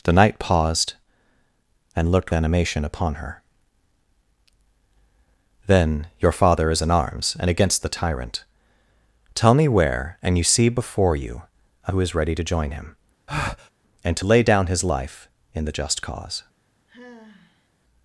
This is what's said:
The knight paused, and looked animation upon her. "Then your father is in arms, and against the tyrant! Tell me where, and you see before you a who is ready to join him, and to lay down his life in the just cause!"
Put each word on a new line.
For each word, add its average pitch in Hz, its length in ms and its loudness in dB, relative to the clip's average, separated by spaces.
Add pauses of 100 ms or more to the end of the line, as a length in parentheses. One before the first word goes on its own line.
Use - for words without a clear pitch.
The 85 100 2
knight 95 260 6
paused, 82 540 0 (1000)
and 82 160 0
looked 90 220 0
animation 80 500 0
upon 76 320 -4
her. - 260 -14 (2250)
"Then 80 420 4 (120)
your 85 120 4
father 82 380 2
is 80 120 -2
in 80 80 -2
arms, - 500 -2
and 90 100 0
against 90 320 0
the 85 60 -6
tyrant! 67 560 -6 (920)
Tell 117 200 4
me 151 140 4
where, 78 540 0
and 90 140 0
you 85 80 0
see 117 240 2
before 104 480 0
you 60 280 -10 (420)
a 90 60 -4
who 92 120 -2
is 87 160 -2
ready 80 200 0
to 82 80 -4
join 80 280 -2
him, 71 240 -14 (1080)
and 85 120 0
to - 100 -6
lay 113 200 4
down 101 240 4
his 87 160 -2
life 67 460 -6 (260)
in 78 100 -4
the 73 80 -6
just - 300 -6
cause!" - 400 -12 (1600)